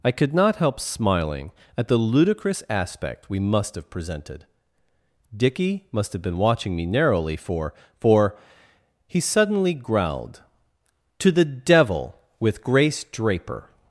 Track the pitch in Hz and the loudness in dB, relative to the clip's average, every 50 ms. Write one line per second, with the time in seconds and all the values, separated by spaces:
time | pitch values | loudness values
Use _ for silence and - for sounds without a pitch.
0 | - 123 123 - 151 139 151 180 196 220 208 - 175 143 123 - - - - - | 0 -2 0 0 -2 0 2 2 2 2 2 0 -2 -2 -2 -4 -10 -10 -6 -2
1 | 113 98 95 87 80 76 73 69 69 92 _ _ - _ _ - 120 - 127 117 | 0 2 2 2 0 -2 -4 -6 -8 -12 _ _ -20 _ _ -6 0 2 2 2
2 | 113 110 117 143 165 202 214 - - 196 190 - - - 110 98 90 - - - | 2 2 4 4 4 4 2 -2 -2 -4 -4 -4 -6 -4 -2 -2 -2 -4 -6 -8
3 | - 69 57 _ - - 101 98 98 101 107 104 98 - - 87 78 _ - 92 | -8 -8 -8 _ -8 -6 -4 -2 0 2 0 0 0 -2 -8 -12 -14 _ -10 -10
4 | 82 87 85 73 71 - 71 76 - _ _ _ _ _ _ _ _ _ _ _ | -8 -8 -10 -10 -10 -14 -16 -16 -18 _ _ _ _ _ _ _ _ _ _ _
5 | _ _ _ _ _ _ 110 104 123 135 127 - 180 185 202 190 _ _ - 107 | _ _ _ _ _ _ -4 0 0 0 0 -2 -4 -4 -4 -6 _ _ -4 -4
6 | 101 - - 92 85 90 85 87 101 113 117 - - 104 90 85 82 85 101 135 | -4 -4 -6 -6 -4 -4 -2 2 2 2 2 0 -2 -4 -4 -4 -2 -2 0 0
7 | 165 151 107 87 80 80 78 78 - - 90 82 78 76 - - - _ _ _ | 2 2 0 0 0 -2 -6 -6 -6 -6 -4 -4 -4 -6 -10 -12 -20 _ _ _
8 | - 113 110 107 104 98 - - - - - _ _ _ _ _ _ _ _ _ | 4 4 6 6 4 2 -2 -8 -20 -20 -20 _ _ _ _ _ _ _ _ _
9 | _ _ - 180 - - - 214 214 202 208 202 190 180 170 135 120 - 110 104 | _ _ -4 -4 -2 0 2 2 2 2 2 0 0 0 -2 -4 -4 -2 0 0
10 | 90 80 71 64 58 57 - - _ _ _ _ _ _ _ _ _ _ _ _ | 0 0 -4 -6 -8 -12 -16 -20 _ _ _ _ _ _ _ _ _ _ _ _
11 | _ _ _ _ - 190 160 175 170 147 135 123 - 165 170 165 147 107 90 73 | _ _ _ _ 0 2 4 4 2 2 0 -8 2 4 6 6 6 4 0 -4
12 | 62 62 - _ _ _ _ _ 113 110 101 - - - 127 135 147 151 147 - | -4 -8 -14 _ _ _ _ _ 0 0 0 0 -2 2 2 4 4 2 0 -6
13 | - _ - - 110 110 95 85 - - - - - _ _ _ _ _ | -12 _ -8 -2 0 0 0 -2 -4 -10 -12 -12 -14 _ _ _ _ _